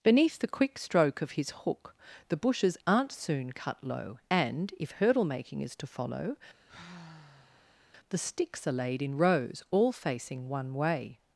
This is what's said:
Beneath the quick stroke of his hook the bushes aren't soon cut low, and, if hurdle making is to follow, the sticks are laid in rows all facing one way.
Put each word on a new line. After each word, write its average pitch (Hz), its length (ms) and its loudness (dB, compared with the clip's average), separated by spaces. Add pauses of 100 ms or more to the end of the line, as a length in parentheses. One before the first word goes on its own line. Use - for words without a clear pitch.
Beneath 277 360 6
the 233 80 0
quick - 320 0
stroke 156 420 2
of - 120 -4
his - 180 -4
hook - 440 -6 (360)
the 170 60 2
bushes 202 500 2
aren't 247 260 2
soon 131 400 -4
cut - 320 -8
low, 123 340 -6 (120)
and, 170 480 0
if 151 140 -8
hurdle 233 340 2
making 139 340 -6
is - 160 -6
to - 100 -8
follow, 135 500 -6 (1700)
the 185 80 -2
sticks - 500 -4
are 143 40 0
laid 127 300 -2
in 139 160 -2
rows 165 520 2
all 226 220 4
facing 127 560 -4
one 131 260 -6
way. 139 440 -2 (180)